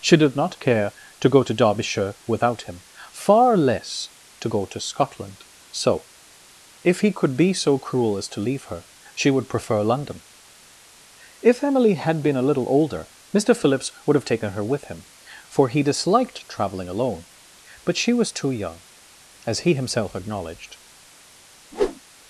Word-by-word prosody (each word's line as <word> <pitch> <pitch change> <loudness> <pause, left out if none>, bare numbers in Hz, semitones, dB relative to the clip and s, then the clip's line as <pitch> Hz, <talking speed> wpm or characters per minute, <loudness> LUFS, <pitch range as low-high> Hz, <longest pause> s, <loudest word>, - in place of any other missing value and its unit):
She 175 - +7
did 150 -4 +4
not 160 +5 -2
care 110 -6 +1 0.3
to 135 - +4
go 135 0 +6
to 120 - -3
Derbyshire 105 -2 +1
without 115 0 0
him, 90 0 -15 0.3
far 230 +4 +6
less 130 - 0 0.3
to - - -4
go - - -2
to - - -11
Scotland; - - -5 0.3
so, - - -1 0.8
if 180 +3 +2
he 210 -1 +4
could 165 -8 -1
be 175 +7 +4
so 145 -7 +2
cruel 120 -5 -1
as 100 0 -6
to - - -9
leave 130 +6 -4
her, 85 -1 -13 0.3
she 145 - +3
would 135 -1 0
prefer 110 -3 -1
London. 125 +3 -2 1.2
If 240 +3 +5
Emily 255 -8 +4
had 160 -1 -1
been 145 -3 +1
a 130 +2 +1
little 130 -5 +1
older, 145 +3 0 0.2
Mister 210 +4 +5
Phillips 140 - 0
would 145 - +4
have 140 -4 0
taken 110 -3 -1
her 105 +1 -6
with 140 +5 -3
him, 80 -2 -14 0.4
for 140 -2 +3
he 150 - +1
disliked 185 - +1
travelling 95 -4 -5
alone, 100 -3 -4 0.6
but 175 - 0
she 235 +7 +2
was 230 -4 +1
too 140 - -3
young, 95 -9 -7 0.7
as 115 - -1
he 175 0 +3
himself 120 -8 -3
acknowledged. 95 -4 -10
130 Hz, 160 wpm, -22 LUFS, 105-165 Hz, 1.2 s, She